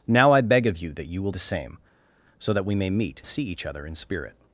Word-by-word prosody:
Now 125 +5 +8
I 135 - +8
beg 125 +1 +4
of 100 -8 0
you 85 -3 -9
that 70 - -10
you 90 +3 -7
will 100 0 -3
the 95 - -8
same, 90 -7 -3 0.6
so 110 - -1
that 100 -1 -1
we 105 0 -1
may 95 -1 -1
meet 105 0 -3
see - - 0
each - - -7
other 75 0 -9
in 80 - -12
spirit. 80 +1 -5
100 Hz, 265 wpm, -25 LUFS, 85-115 Hz, 0.6 s, Now